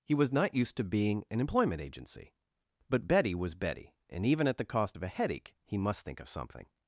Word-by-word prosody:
He 150 Hz, -, 0 dB
was 145 Hz, -3 st, +4 dB
not 140 Hz, -1 st, +3 dB
used 125 Hz, -3 st, +1 dB
to -, -, +1 dB
being 105 Hz, +1 st, +1 dB
an 110 Hz, -, -2 dB
employment 175 Hz, -, +2 dB
agency. 65 Hz, -3 st, -11 dB, 0.6 s
But -, -, +1 dB
Betty 90 Hz, -, +5 dB
was 90 Hz, -2 st, -4 dB
Betty, 95 Hz, +2 st, -5 dB, 0.2 s
and 90 Hz, +4 st, -4 dB
even 150 Hz, +3 st, +5 dB
at 130 Hz, -3 st, +1 dB
the 120 Hz, -, -3 dB
cost 105 Hz, -5 st, -1 dB
of 80 Hz, -, -12 dB
a -, -, -2 dB
headache 90 Hz, -, -3 dB
he 105 Hz, -, -5 dB
must 100 Hz, 0 st, -1 dB
think -, -, -10 dB
of -, -, -14 dB
something. -, -, -10 dB
105 Hz, 225 wpm, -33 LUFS, 90-130 Hz, 0.6 s, Betty